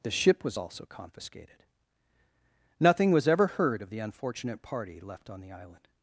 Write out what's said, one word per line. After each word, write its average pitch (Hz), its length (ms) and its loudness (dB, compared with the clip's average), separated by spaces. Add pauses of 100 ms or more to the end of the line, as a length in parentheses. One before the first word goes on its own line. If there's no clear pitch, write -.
The 117 80 -4
ship - 320 4
was 120 140 -4
also - 300 -8
confiscated. - 800 -18 (1120)
Nothing 175 320 6
was 151 160 4
ever 170 200 4
heard 127 340 -2
of 98 80 -12
the 107 100 -10
unfortunate 117 640 -8
party 92 400 -10
left 95 280 -16
on 95 120 -14
the 92 100 -16
island. 90 380 -18 (140)